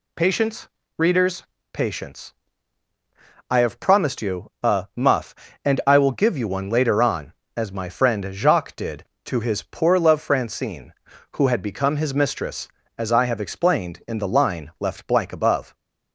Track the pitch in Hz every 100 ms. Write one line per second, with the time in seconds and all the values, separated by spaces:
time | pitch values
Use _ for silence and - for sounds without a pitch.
0 | _ - 180 180 220 - - _ _ -
1 | 165 180 185 180 _ _ _ - 117 95
2 | 73 - - _ _ _ _ _ _ _
3 | _ _ _ _ _ 123 120 - - 202
4 | 156 - 101 92 - _ 120 101 98 -
5 | 131 92 - - - - 143 135 - 143
6 | 139 113 220 160 107 95 98 117 123 107
7 | 120 85 73 _ _ - 107 95 92 -
8 | 127 107 95 98 131 165 - - 90 73
9 | - _ - 123 113 104 - - 165 185
10 | 160 156 - 139 117 - 120 78 65 _
11 | _ - _ - 135 120 101 98 139 151
12 | 151 135 143 - 82 - - _ _ -
13 | 110 117 123 110 98 - 175 139 87 85
14 | - 113 98 120 123 87 76 _ 98 -
15 | - 120 92 87 113 82 - _ _ _
16 | _